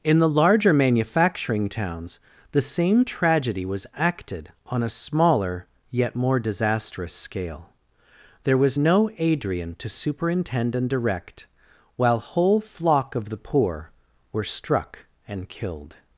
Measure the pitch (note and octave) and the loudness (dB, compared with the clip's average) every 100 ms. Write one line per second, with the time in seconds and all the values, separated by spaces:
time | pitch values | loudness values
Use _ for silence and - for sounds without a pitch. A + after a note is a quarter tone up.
0 | D#3 D#3+ D#3+ D3 E3+ G#3+ G3+ D3 C3 A#2+ | 4 4 4 4 4 6 4 4 4 2
1 | A2 E3 F3 - - G#2+ G2+ - F#2+ E2 | 2 2 2 0 -4 -2 -2 -4 -6 -6
2 | E2+ - _ _ _ C#3+ B2+ - F3 A3+ | -10 -14 _ _ _ -2 -2 -2 2 4
3 | B3 - E3 D#3+ B2 F#2 F#2 G2 - - | 2 0 2 2 0 -4 -4 -6 -8 -4
4 | E3+ - - F2 D#2 _ - B2 A#2 - | -4 -4 -12 -12 -12 _ -6 -4 -4 -4
5 | - D3+ E3+ C3 F#2 F2+ - _ _ A#2+ | -4 2 4 4 0 -6 -10 _ _ -2
6 | A#2+ A#2+ B2+ C3 A2 G2+ A2 A2 - - | -2 0 0 0 -2 -2 0 0 -4 -8
7 | E2+ - - G2+ F2 D2+ E2+ _ _ _ | -8 -8 -8 -8 -8 -10 -16 _ _ _
8 | _ _ - _ - C3 C3+ C#3 D3+ F#3+ | _ _ -20 _ 0 2 2 2 2 4
9 | A3 - E3 D#3 G2+ F2+ E2+ E2 G#2+ - | 2 0 -2 0 -2 -4 -6 -8 -10 -6
10 | - - E3+ F3+ F3 B2+ A#2+ B2 B2 C3 | -6 -4 -2 -2 -2 -2 0 -2 -2 0
11 | A#2 F2+ - - - _ _ _ _ - | 0 -2 -8 -20 -20 _ _ _ _ 0
12 | A#2+ A#2 - F3 F3+ G#3+ - - E3 D3 | 2 2 -2 0 2 2 -2 -4 2 2
13 | C3 B2 G#2 G#2+ - C#3+ G2+ D#2+ D#2+ _ | 0 -8 -6 -10 0 0 2 -2 -12 _
14 | _ _ _ A2 G#2 - - C3+ - - | _ _ _ -6 -6 -10 -2 -2 -2 -20
15 | _ _ - G2+ F#2 - G#2 D#2 D2 - | _ _ -12 -10 -10 -8 -8 -8 -14 -20
16 | _ | _